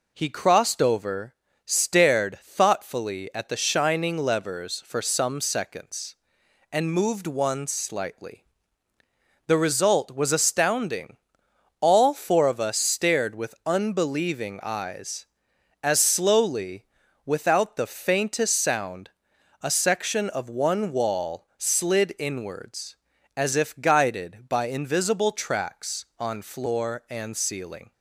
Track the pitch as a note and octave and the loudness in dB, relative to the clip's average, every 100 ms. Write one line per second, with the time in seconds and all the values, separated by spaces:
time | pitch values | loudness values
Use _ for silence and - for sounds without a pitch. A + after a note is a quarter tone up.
0 | _ - D#3 - F#3+ F#3 A3+ - C3 A2 | _ -6 -6 0 6 6 4 2 2 2
1 | G2+ F#2+ A2+ _ _ _ - - - F3 | -2 -6 -8 _ _ _ -4 -2 2 6
2 | E3 A#2 G2+ G2 - - G3 G3 - B2+ | 6 6 0 -6 -12 2 4 4 -2 -6
3 | A2 F#2+ F#2+ A2+ - A#2+ - D#3+ D3+ E3 | -4 -6 -8 -10 -8 -4 0 2 2 0
4 | E3+ E3 C3+ A2+ G2 F2+ F2+ - - A#2+ | -2 -2 0 0 -2 -8 -8 -12 -6 -4
5 | - - B2+ C#3+ - A2+ F#2+ - - - | -2 0 -2 -2 -4 -4 -4 -10 -12 -12
6 | - - _ _ _ _ _ D3+ E3 E3+ | -12 -16 _ _ _ _ _ -4 0 0
7 | G#3+ G#3+ E3+ C3+ C#3 C3+ C#3+ - - G#2 | 0 -2 -6 -2 -2 -2 -6 -6 -6 -6
8 | F#2+ - - - _ _ _ _ _ _ | -6 -8 -16 -16 _ _ _ _ _ _
9 | _ _ _ _ - D#3+ D#3+ C3+ G3 F#3 | _ _ _ _ 2 2 4 4 4 4
10 | A#2+ C3 C#3+ D#3 - - E3+ A#3+ G#3 G#2+ | 2 -2 0 2 2 2 2 0 -2 -6
11 | D#2 - _ _ _ _ _ _ D#3+ G3 | -8 -20 _ _ _ _ _ _ 6 6
12 | C4 D4 - E3+ C#3+ A#2 A2 - - - | 6 2 2 4 4 2 -2 0 -2 0
13 | E3+ D#3+ A2+ G#2+ A2+ - - F#3 G#3+ F#3 | 2 2 0 -4 -8 -6 -2 0 0 0
14 | D#3 C#3+ F3 C3+ G#2 G2 G#2+ G#2+ F#2 G2 | 0 -2 -4 -4 -8 -8 -6 -6 -6 -10
15 | G2 - - _ _ _ _ _ C#3+ D3+ | -12 -12 -14 _ _ _ _ _ 0 2
16 | - - F#3 A3 A3 A#2+ F#2 F#2+ _ _ | 2 2 4 4 4 -2 -6 -12 _ _
17 | _ _ - D3+ - E3 G#3+ - A#2+ - | _ _ -2 0 4 4 2 -2 -6 -4
18 | - F#3 G#3+ - A3 - D#3+ A#2 F#2+ F#2 | 0 2 0 -2 0 0 0 -2 -6 -10
19 | F#2+ _ _ _ _ _ C#3+ - F#3 F3+ | -16 _ _ _ _ _ -2 0 2 0
20 | - G#3+ G#3 C3+ A#2 A#2+ D3 F#3+ G#3 B2+ | -2 -2 -2 -6 -6 0 0 2 -2 0
21 | A2+ F#2 E2+ E2+ _ _ - - F3 F#3+ | 0 0 -4 -8 _ _ -2 0 2 2
22 | G3 - C#3+ C3+ G#2 F2+ - - - _ | 2 -2 -6 -4 -8 -10 -14 -14 -14 _
23 | _ _ _ - C#3 C#3 D3+ - D#3+ D3+ | _ _ _ -2 0 2 0 0 4 4
24 | C3+ G2+ F2 G2+ B2 A#2+ A#2+ C3+ C#3+ D#3+ | 4 -2 -10 -14 -2 -2 0 -4 -2 -2
25 | F#3+ G3+ G#3+ G#3 - A2+ F2 - - - | 0 0 0 -2 -4 -2 -4 -8 -10 -10
26 | - _ A#2 A2 G2 - B2 A#2 A#2 A#2+ | -12 _ -6 -6 -10 -6 -2 -2 -2 -6
27 | _ A#2 A2 A2 - G2 F2 E2 F2 _ | _ -8 -8 -4 -4 -6 -10 -12 -16 _